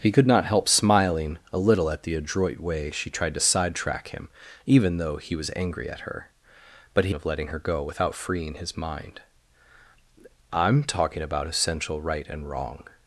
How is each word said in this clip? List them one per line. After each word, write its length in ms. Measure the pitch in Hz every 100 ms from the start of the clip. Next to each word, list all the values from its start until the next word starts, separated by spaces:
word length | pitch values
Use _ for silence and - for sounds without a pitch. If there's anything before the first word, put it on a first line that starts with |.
He 100 | -
could 140 | -
not 200 | 127 113
help 220 | 90 104 -
smiling 680 | - 104 104 95 80 76 82 _
a 60 | 92
little 320 | 98 104 78
at 120 | 82
the 120 | -
adroit 440 | 80 76 95 92 -
way 300 | 85 78 73
she 220 | - -
tried 240 | - 82
to 40 | 78
sidetrack 680 | - 95 90 78 - 76 -
him, 220 | - - - - -
even 320 | - 135 95 85
though 200 | 80 76
he 180 | -
was 160 | 82 76
angry 320 | - 90 80 -
at 140 | -
her. 280 | - - - _ _ - - - -
But 100 | -
he 100 | 95
of 120 | 76
letting 240 | 87 76 73
her 100 | 78
go 240 | - 78
without 320 | 71 - 90
freeing 400 | - - 90 78
his 200 | 76 82
mind. 460 | - 82 73 - - _ _ _ _ _ - - _ _ _ - _ _
"I'm 320 | 85 90 139
talking 380 | 143 92 80 87
about 260 | 78 76 76
essential 540 | - - 80 - 78
right 260 | 80 78 -
and 220 | 76 71
wrong. 360 | 67 64 - - _